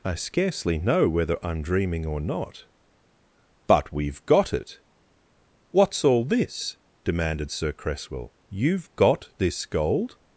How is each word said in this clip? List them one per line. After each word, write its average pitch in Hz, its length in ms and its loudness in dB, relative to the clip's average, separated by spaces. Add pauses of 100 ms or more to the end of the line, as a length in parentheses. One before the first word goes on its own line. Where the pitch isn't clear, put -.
I 92 120 -2
scarcely 87 640 -2
know 131 300 2
whether 82 360 0
I'm 82 160 -4
dreaming 85 440 -2
or 76 140 -4
not. - 460 -6 (1000)
But 78 260 4
we've 73 320 -4
got 175 280 4
it!" - 260 -8 (920)
"What's 185 340 2
all 123 180 6
this?" - 540 -2 (260)
demanded 80 480 -2
Sir 76 200 -4
Cresswell. 69 640 -8 (140)
"You've 151 480 -2
got - 420 4
this - 280 -2
gold?" 87 540 -2 (200)